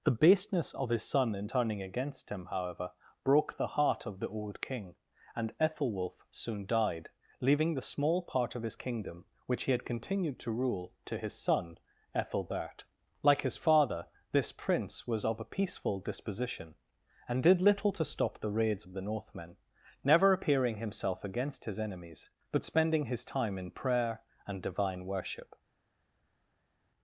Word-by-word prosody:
The - - +5
baseness 180 - +5
of 135 -3 -3
his 115 -2 +2
son 125 -6 +3
in 100 +1 -4
turning 110 -4 0
against 130 +9 -4
him, 95 -3 -6
however, 90 -1 -4 0.3
broke 145 +3 +4
the - - -2
heart 150 -4 +2
of 100 -3 -7
the - - -3
old 105 -1 -7
king. 105 -9 -5 0.4
And 115 -1 -2
Ethelwulf 130 - -1
soon 105 -4 -3
died, 105 -7 0 0.3
leaving 150 +5 +4
the 135 - -2
small 160 +8 +1
part 125 -8 -1
of 120 - -4
his 115 - -2
kingdom 105 -8 -6 0.2
which 125 -2 0
he 135 - +2
had 125 -1 0
continued 150 - -2
to 115 - -3
rule 110 -6 -2
to - - -3
his - - -3
son, 85 -1 +1 0.4
Ethelbert. - - -3 0.4
Like 145 0 +6
his 130 - +1
father, 150 - +4 0.3
this - - +3
prince - - -1
was 110 -3 0
of 110 0 0
a 110 - -6
peaceful 180 - -1
disposition, 105 -3 -4 0.5
and 125 +1 0
did 180 +2 +8
little 205 +1 +5
to 160 -6 0
stop - - 0
the 105 - -2
raids 110 -2 +1
of 90 - -17
the 95 0 -5
Northmen, 100 -5 -7 0.5
never 170 +7 +8
appearing 135 - +2
himself 105 -3 -1
against 130 +7 -3
his 110 -1 -4
enemies, 90 -7 -5 0.2
but - - +1
spending 160 -2 +3
his 125 -1 -1
time 115 -8 -1
in 90 -1 -6
prayer 120 -3 0 0.2
and 95 -2 -6
divine 95 -2 -2
worship. 95 -1 -5
115 Hz, 160 wpm, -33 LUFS, 100-140 Hz, 0.5 s, did